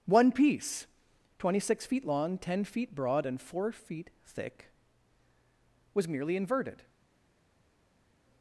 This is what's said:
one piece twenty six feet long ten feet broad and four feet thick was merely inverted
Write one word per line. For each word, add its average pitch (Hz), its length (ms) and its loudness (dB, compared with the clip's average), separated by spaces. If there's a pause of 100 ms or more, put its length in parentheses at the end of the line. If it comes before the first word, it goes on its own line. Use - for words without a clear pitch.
one 240 260 8
piece 254 560 2 (500)
twenty 196 220 0
six 214 260 0
feet 262 180 -2
long 151 360 -2
ten 185 240 -4
feet 233 320 -6
broad 135 320 0
and 131 120 -4
four 196 320 -4
feet - 380 -12 (160)
thick - 460 -12 (1200)
was 196 140 0
merely 156 280 -2
inverted 196 480 -4 (1600)